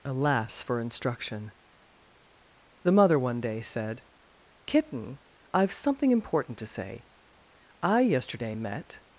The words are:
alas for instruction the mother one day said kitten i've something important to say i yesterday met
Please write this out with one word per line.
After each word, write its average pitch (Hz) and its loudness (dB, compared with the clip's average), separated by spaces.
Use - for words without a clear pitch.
alas 131 0
for 120 -2
instruction 117 -4
the 180 4
mother 185 8
one 123 -2
day 113 -4
said 110 -6
kitten 139 -2
i've 190 2
something 277 0
important 165 0
to 113 -8
say 104 -10
i 208 4
yesterday 123 0
met 110 -8